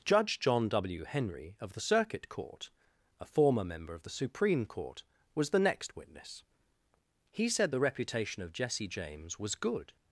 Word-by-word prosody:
Judge 210 Hz, +2 st, +5 dB
John 120 Hz, -4 st, +4 dB
W. 95 Hz, -6 st, -1 dB
Henry, 100 Hz, -, -5 dB
of 110 Hz, -5 st, -10 dB
the 110 Hz, -, -8 dB
circuit 225 Hz, -, +2 dB
court, -, -, -10 dB, 0.5 s
a -, -, -11 dB
former 140 Hz, -8 st, +5 dB
member 85 Hz, -2 st, -9 dB
of 85 Hz, -, -12 dB
the -, -, -14 dB
supreme 135 Hz, -, +1 dB
court, -, -, -10 dB, 0.3 s
was 150 Hz, -1 st, +1 dB
the 200 Hz, -, +5 dB
next 195 Hz, -, +2 dB
witness. -, -, -14 dB, 0.9 s
He 225 Hz, +3 st, 0 dB
said 210 Hz, -, +3 dB
the 130 Hz, -, +1 dB
reputation 115 Hz, -7 st, -1 dB
of 85 Hz, -, -12 dB
Jesse 115 Hz, +1 st, -2 dB
James 80 Hz, +1 st, -8 dB
was 105 Hz, 0 st, -2 dB
good. -, -, -3 dB
115 Hz, 165 wpm, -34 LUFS, 95-155 Hz, 0.9 s, Judge